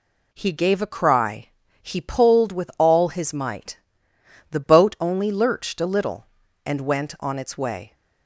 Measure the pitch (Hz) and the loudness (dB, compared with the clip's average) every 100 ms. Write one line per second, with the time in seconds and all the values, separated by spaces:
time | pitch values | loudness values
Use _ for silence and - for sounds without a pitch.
0 | _ _ _ - 202 151 175 190 208 - | _ _ _ -6 -6 0 0 0 -4 0
1 | 165 127 110 110 - _ _ _ - 185 | 2 2 0 -6 -18 _ _ _ -10 -10
2 | - - 233 233 220 185 175 - 160 165 | -6 2 4 6 2 -4 -8 0 4 4
3 | 175 180 160 147 131 104 - - _ _ | 2 -2 -6 -4 -6 -8 -14 -20 _ _
4 | _ _ _ - _ 151 139 160 202 - | _ _ _ -20 _ -8 6 8 8 0
5 | 170 185 208 196 247 - - - 175 196 | -4 -2 -4 0 -2 -2 -10 -6 -2 -2
6 | 143 92 _ _ _ _ - 143 135 139 | -4 -8 _ _ _ _ -8 -6 -2 -4
7 | 147 - 139 135 131 - 127 95 98 _ | -4 -8 -8 -6 -10 -6 -6 -6 -12 _
8 | _ _ | _ _